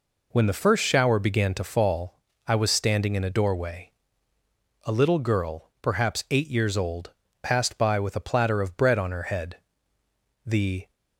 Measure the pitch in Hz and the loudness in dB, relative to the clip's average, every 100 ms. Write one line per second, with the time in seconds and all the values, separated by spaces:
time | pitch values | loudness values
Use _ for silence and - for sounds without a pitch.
0 | _ _ _ 123 107 - 208 220 - 139 | _ _ _ 0 2 2 2 2 2 2
1 | 127 110 104 104 98 92 95 - 104 85 | 4 2 0 0 0 -2 -2 0 2 0
2 | 90 _ _ _ - 113 110 - 113 104 | -6 _ _ _ -2 0 2 0 0 0
3 | 101 101 95 101 101 92 85 87 - _ | 0 -2 0 0 0 -2 -6 -10 -20 _
4 | _ _ _ _ _ _ _ _ - 110 | _ _ _ _ _ _ _ _ -4 2
5 | 147 170 120 104 82 80 _ _ - 95 | 2 2 2 0 0 -8 _ _ -4 0
6 | 117 - - 135 156 120 110 98 87 85 | -2 -2 -2 -2 0 -2 0 -2 -4 -6
7 | - _ _ _ - 123 - - 110 104 | -12 _ _ _ -2 0 -2 0 0 0
8 | 101 - - 123 117 107 95 - 131 113 | -2 -6 -2 0 0 0 -4 0 2 2
9 | 92 90 - 98 82 - _ _ _ _ | -2 -6 -4 -6 -6 -14 _ _ _ _
10 | _ _ _ _ - 110 98 92 - _ | _ _ _ _ -2 0 0 -4 -8 _
11 | _ | _